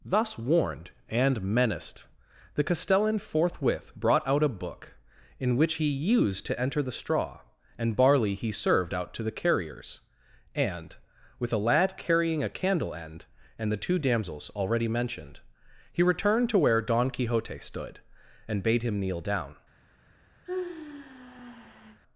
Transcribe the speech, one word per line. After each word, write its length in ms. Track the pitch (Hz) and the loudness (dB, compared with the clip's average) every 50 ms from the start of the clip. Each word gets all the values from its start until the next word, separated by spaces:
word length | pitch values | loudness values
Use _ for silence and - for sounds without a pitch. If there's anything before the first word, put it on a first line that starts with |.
| - | -2
Thus 340 | 117 139 208 233 - - | 0 0 0 0 0 -4
warned 540 | - 113 123 160 175 107 85 73 73 87 - - - _ - | -4 0 2 4 4 4 2 -2 -6 -10 -16 -18 -20 _ -2
and 320 | 110 117 131 139 135 110 | 0 2 2 2 2 0
menaced, 640 | 95 95 107 120 127 113 90 78 - - - - - - - _ _ _ - - - - - | 0 0 2 2 2 2 0 -2 -6 -10 -10 -14 -18 -20 -20 _ _ _ -20 -20 -20 -6 -4
the 80 | - 147 | -2 0
castellan 560 | - 175 - - - 190 196 214 214 220 208 | 0 0 -2 2 2 4 4 4 2 0 -2
forthwith 760 | - - - 156 165 180 - - 143 123 90 78 - - - | -4 -2 0 0 0 0 0 0 0 0 0 0 -4 -14 -10
brought 320 | 104 110 110 127 151 - | -2 2 4 4 4 2
out 140 | 135 139 147 | 2 2 2
a 80 | 151 147 | 2 0
book 480 | 117 87 90 85 73 - - - - - _ - - - - - - | 0 -4 -8 -8 -8 -10 -16 -20 -20 -20 _ -20 -20 -20 -20 -20 -10
in 180 | - 131 123 120 | -4 0 0 4
which 200 | 123 156 160 - | 2 2 2 2
he 160 | - 156 147 | -2 0 0
used 560 | 139 135 147 190 240 240 147 101 95 - - | 0 -2 0 2 2 4 4 2 0 -2 -4
to 140 | - - - | -4 -2 -2
enter 220 | 127 135 - 151 | -2 0 0 -2
the 100 | 139 131 | -2 -2
straw 500 | - - - - 160 139 92 71 65 - - - _ _ _ _ _ | -6 -8 -4 -2 0 0 0 -2 -6 -16 -20 -20 _ _ _ _ _
and 200 | - 117 117 107 | -2 -2 0 4
barley 360 | 101 127 135 143 135 113 101 98 | 6 6 6 6 6 4 2 0
he 180 | - - 110 | -2 -2 -2
served 420 | 101 - - 196 165 104 90 82 98 | -2 0 2 2 2 2 2 0 -2
out 200 | 90 90 - - | -4 -4 -6 -6
to 100 | - 110 | -4 -4
the 80 | 110 | -4
carriers, 680 | - - - 175 160 113 85 78 67 57 - - - - _ _ _ _ _ _ - - _ - - | -4 0 0 2 2 2 -2 -6 -10 -12 -14 -16 -16 -16 _ _ _ _ _ _ -20 -20 _ -8 -2
and, 420 | 156 135 101 87 85 82 82 - - - _ _ _ - - - | -2 -2 0 -2 -6 -10 -12 -18 -20 -20 _ _ _ -20 -20 -6
with 160 | - 123 117 120 | -6 -2 0 0
a 40 | |
lad 380 | 104 104 113 131 156 185 190 - | 0 2 4 4 4 4 2 -2
carrying 480 | - - - 165 165 170 165 160 156 123 | -8 -2 0 0 2 2 0 0 0 -2
a 60 | 101 | -4
candle 440 | - - - 190 196 160 113 87 78 | -4 -2 0 0 2 0 0 -2 -6
end, 300 | 85 82 78 78 80 - _ - - - - - | -8 -10 -12 -12 -14 -16 _ -20 -20 -20 -20 -8
and 140 | - 113 107 | -4 -2 -2
the 60 | 107 | -2
two 200 | 104 - - 180 | -2 0 0 0
damsels 520 | 175 135 131 120 113 104 90 76 73 - - | 2 2 2 2 2 0 -4 -6 -8 -10 -10
already 380 | - 104 98 95 117 113 117 | -4 -2 0 0 2 0 0
mentioned, 520 | 113 113 120 123 120 - - 76 71 71 - - - - _ - - - - - - | 0 0 -2 -2 -4 -6 -10 -12 -14 -16 -20 -20 -20 -20 _ -20 -20 -20 -20 -20 -8
he 100 | - - | 0 2
returned 480 | 175 180 170 - - 202 214 233 247 226 | 2 2 2 2 2 2 2 4 2 2
to 80 | - | 4
where 240 | 190 151 123 113 113 | 4 4 6 4 4
Don 280 | 110 110 117 117 123 131 | 2 2 2 2 2 0
Quixote 480 | - - 127 110 120 113 - - 73 71 | 0 -2 -2 2 0 0 0 -2 -10 -10
stood, 420 | - - - 85 73 57 - - _ - - - - - - - - - | -10 -8 -8 -8 -8 -8 -10 -16 _ -20 -20 -20 -20 -20 -20 -18 -6 -4
and 140 | 110 101 92 | -4 0 2
bade 180 | 113 117 120 | 2 2 2
him 180 | 117 123 104 101 | 0 0 -2 0
kneel 220 | 98 95 90 85 | 0 -2 -2 -2
down. 380 | 80 101 101 92 73 69 73 - _ _ _ _ _ _ _ _ _ _ _ _ _ _ _ _ _ - 359 370 359 339 320 311 302 294 285 285 285 277 262 254 254 247 247 247 247 240 240 233 226 220 226 226 220 214 214 214 _ _ _ | -2 -4 -4 -4 -4 -8 -14 -20 _ _ _ _ _ _ _ _ _ _ _ _ _ _ _ _ _ -6 -6 -4 -4 -6 -10 -12 -12 -14 -14 -16 -16 -18 -20 -20 -20 -20 -20 -18 -18 -18 -18 -20 -20 -20 -20 -20 -20 -20 -20 -20 _ _ _